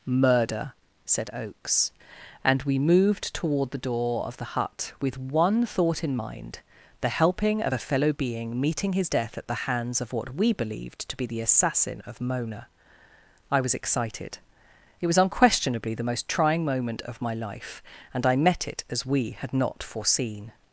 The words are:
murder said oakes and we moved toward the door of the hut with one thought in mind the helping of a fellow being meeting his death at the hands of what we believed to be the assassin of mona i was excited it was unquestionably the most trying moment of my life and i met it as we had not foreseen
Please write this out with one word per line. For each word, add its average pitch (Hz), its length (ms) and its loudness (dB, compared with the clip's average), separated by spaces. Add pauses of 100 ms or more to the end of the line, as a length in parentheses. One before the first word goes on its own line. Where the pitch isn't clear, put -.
murder 127 680 4 (320)
said 113 260 -2
oakes - 600 -4 (520)
and 135 200 4
we 139 160 2
moved 185 560 4
toward 139 340 0
the - 80 -8
door 120 480 -2
of - 120 -8
the - 200 -6
hut - 420 -4
with 135 160 -2
one 160 480 2
thought 170 400 0
in 139 140 -2
mind 113 460 -8 (400)
the 123 80 0
helping 208 520 2
of - 140 0
a 123 60 -2
fellow 147 340 2
being 117 480 -4
meeting 165 320 0
his 185 160 0
death 117 320 -2
at - 80 -10
the - 200 -4
hands 120 360 -2
of 117 100 -6
what 123 220 -4
we 214 180 2
believed 117 560 -6
to - 80 -10
be 123 120 -4
the 113 140 -4
assassin - 680 0
of 113 120 -12
mona 120 480 -4 (840)
i 139 80 4
was 131 140 0
excited - 680 -4 (600)
it 175 60 -2
was 170 120 4
unquestionably 143 760 4
the 113 100 -4
most 120 240 -2
trying 160 360 2
moment 127 380 -2
of - 200 -8
my 117 140 -2
life 113 440 -8 (320)
and 127 140 0
i 127 100 6
met 165 300 4
it - 240 -8
as - 160 -4
we 127 360 0
had 135 120 -6
not 131 300 0
foreseen 113 720 -4 (180)